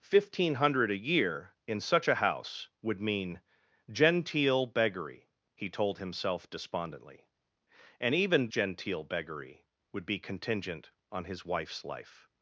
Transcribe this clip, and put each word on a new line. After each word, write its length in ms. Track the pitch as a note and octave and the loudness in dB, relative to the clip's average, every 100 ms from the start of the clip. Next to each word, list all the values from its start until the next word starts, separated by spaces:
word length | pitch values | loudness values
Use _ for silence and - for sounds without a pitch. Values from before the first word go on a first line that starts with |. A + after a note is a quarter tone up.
Fifteen 540 | - G3+ G3+ - F3 | 6 4 4 0 0
hundred 360 | C3 D3 C3+ A2 | 4 4 4 2
a 60 | G2+ | 2
year 540 | A#2+ E3+ F#2+ D2+ F#2+ _ - | 2 2 2 -2 -8 _ -4
in 120 | G#2+ | -4
such 280 | - E3+ D3+ | 2 4 4
a 80 | |
house 520 | A#2+ G2+ C#2 - - - _ | 4 2 2 -6 -12 -14 _
would 180 | A2 F#2+ | -4 -2
mean 400 | G#2+ G2+ F2+ E2+ _ _ _ _ - | -2 -2 -4 -8 _ _ _ _ -12
genteel 760 | G#2 D#3 F3 - D#3 C#3 C3 | 4 4 4 0 2 4 2
beggary, 600 | B2+ A#2 A2+ F#2 D2+ B1+ _ _ _ | 2 2 2 0 -10 -14 _ _ _
he 140 | _ G2 | _ -8
told 300 | - G#2 F#2 | -2 -2 -2
himself 500 | F#2+ E2+ G2 F2 - | -6 -4 -4 -4 -6
despondently. 760 | F2+ - F2+ E2 - C#2+ C2+ _ _ _ _ _ - - _ | -12 -6 -6 -6 -10 -16 -20 _ _ _ _ _ -20 -20 _
And 140 | B2 | 0
even 340 | D#3+ G3 D#3+ A#2+ | 2 4 4 4
genteel 560 | A#2+ G2 F2+ - F2 | 0 0 -2 -4 -4
beggary 640 | D2+ F2 D2+ D2+ C2 - _ _ _ | -2 -6 -4 -10 -10 -16 _ _ _
would 160 | G2+ F2+ | -10 -4
be 120 | G2 | -6
contingent 720 | - F#2+ - G#2+ F#2 D#2+ - _ _ | -4 -6 -2 -2 -4 -10 -12 _ _
on 140 | F#2+ | -8
his 200 | F2 F2+ | -6 -10
wife's 380 | E2+ F2 D#2 - | -4 -4 -4 -10
life. 460 | D#2 C2 - - _ _ | -8 -10 -12 -20 _ _